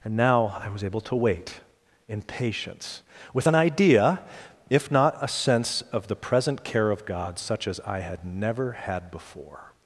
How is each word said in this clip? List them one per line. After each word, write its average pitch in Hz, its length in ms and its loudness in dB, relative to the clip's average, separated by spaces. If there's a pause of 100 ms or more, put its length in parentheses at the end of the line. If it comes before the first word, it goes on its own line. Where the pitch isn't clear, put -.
And 110 120 -6
now 117 480 2
I 110 60 -8
was 101 140 -6
able 101 180 -4
to - 140 -6
wait 110 400 0 (540)
in 104 140 -6
patience, - 800 -8 (320)
with 131 140 2
an 160 80 6
idea, 160 680 6 (480)
if 143 220 2
not 143 300 4
a - 80 -2
sense - 540 0 (100)
of 110 140 -4
the 104 100 -4
present 131 460 0
care 110 280 2
of 101 140 -2
God, 90 340 -6
such - 280 -6
as 95 140 -6
I 98 200 -6
had 85 240 -10
never 113 480 -4
had 90 380 -8
before. 73 640 -16 (120)